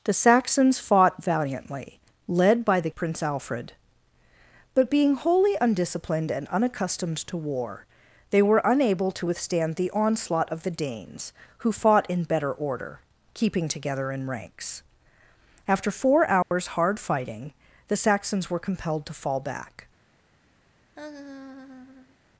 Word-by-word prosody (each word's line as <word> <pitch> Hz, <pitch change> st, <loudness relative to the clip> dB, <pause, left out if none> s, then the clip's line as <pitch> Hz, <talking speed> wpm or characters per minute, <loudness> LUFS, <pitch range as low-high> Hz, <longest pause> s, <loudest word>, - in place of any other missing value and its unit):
The 205 Hz, -, +2 dB
Saxons 255 Hz, +4 st, +6 dB
fought 185 Hz, -3 st, +4 dB
valiantly, 140 Hz, -6 st, -4 dB, 0.3 s
led 200 Hz, +7 st, +4 dB
by 190 Hz, -3 st, +4 dB
the 165 Hz, -2 st, -3 dB
Prince 165 Hz, -1 st, -4 dB
Alfred; 145 Hz, -3 st, -5 dB, 1.0 s
but 260 Hz, -2 st, +3 dB
being 290 Hz, -1 st, +4 dB
wholly 360 Hz, +9 st, +3 dB
undisciplined 175 Hz, -7 st, -1 dB
and -, -, -4 dB
unaccustomed 185 Hz, -8 st, -2 dB
to 175 Hz, -, -6 dB
war 125 Hz, -9 st, -6 dB, 0.5 s
they 200 Hz, 0 st, +6 dB
were 215 Hz, +2 st, +5 dB
unable 210 Hz, -8 st, +2 dB
to 180 Hz, -, -6 dB
withstand 170 Hz, -2 st, -2 dB
the 180 Hz, 0 st, -2 dB
onslaught 210 Hz, -7 st, 0 dB
of 160 Hz, +1 st, -7 dB
the 185 Hz, -3 st, -4 dB
Danes, 135 Hz, -9 st, -8 dB, 0.3 s
who 230 Hz, -, 0 dB
fought 210 Hz, -2 st, +4 dB
in 175 Hz, -1 st, -2 dB
better 155 Hz, -3 st, -1 dB
order, 135 Hz, -3 st, -7 dB, 0.3 s
keeping 195 Hz, -8 st, -1 dB
together 135 Hz, -3 st, -4 dB
in 135 Hz, 0 st, -7 dB
ranks: 130 Hz, -3 st, -8 dB, 0.9 s
after 195 Hz, +1 st, +1 dB
four 285 Hz, -, +4 dB
hours' 180 Hz, -1 st, 0 dB
hard 175 Hz, +5 st, +1 dB
fighting 130 Hz, 0 st, -5 dB, 0.3 s
the 205 Hz, -, -1 dB
Saxons 200 Hz, -3 st, +1 dB
were 175 Hz, -, -2 dB
compelled 165 Hz, -5 st, -5 dB
to 160 Hz, -, -11 dB
fall 140 Hz, -2 st, -4 dB
back. 140 Hz, +2 st, -11 dB
180 Hz, 130 wpm, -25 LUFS, 155-210 Hz, 1.0 s, Saxons